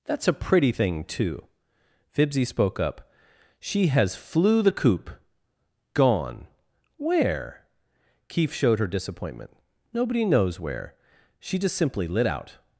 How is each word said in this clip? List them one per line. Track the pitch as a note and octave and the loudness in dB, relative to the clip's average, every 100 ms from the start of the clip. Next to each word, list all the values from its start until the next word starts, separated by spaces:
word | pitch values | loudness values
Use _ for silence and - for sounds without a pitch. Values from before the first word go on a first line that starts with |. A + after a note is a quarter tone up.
"That's | - C#4+ - | -6 -2 0
a | |
pretty | D3 - F#3 C#3 | -2 2 4 4
thing, | A2+ G2 D#2+ | 2 0 0
too!" | D#2+ - F#2+ C#2 - _ _ _ _ _ _ | -6 -4 -4 -4 -12 _ _ _ _ _ _
Fibsy | - D3 C#3 | -2 0 0
spoke | B2 - G2 - | -2 0 -2 0
up. | D#2 - - _ _ _ _ _ | -4 -6 -20 _ _ _ _ _
"She | - G3+ F3+ | -6 0 2
has | C3 G2 | 4 2
flew | - - D#3+ F#3+ A3+ | -2 -4 2 4 4
the | G3+ | 2
coop." | - B2 F2+ - - _ _ _ _ _ _ _ | 4 2 2 -4 -20 _ _ _ _ _ _ _
"Gone! | - C3 G2 C2 A1+ - _ _ _ _ _ | 2 4 4 -2 -10 -18 _ _ _ _ _
Where?" | D4+ F4 G2+ D2 A#1 - _ _ _ _ _ _ _ | -2 0 0 -2 -8 -16 _ _ _ _ _ _ _
Keefe | - D#3 | -2 -2
showed | - B2+ G#2+ | 0 2 2
her | G2 | 0
disappointment. | F#2+ - E2+ F2 A#1 G#1+ _ _ _ _ | -4 -6 -10 -10 -10 -16 _ _ _ _
"Nobody | A#3 A#3+ A#3 | -4 -2 0
knows | G#3+ C3 F#2+ E2+ | 2 4 2 -2
where. | D#2+ A#1+ G1+ _ _ _ _ _ | -6 -8 -10 _ _ _ _ _
She | - F#3+ | -6 -4
just | F#3 - | -2 -2
simply | D3 G#2 E2+ | -2 0 -2
lit | G2 A#2 | 0 0
out. | C#2+ - - _ | -2 -10 -20 _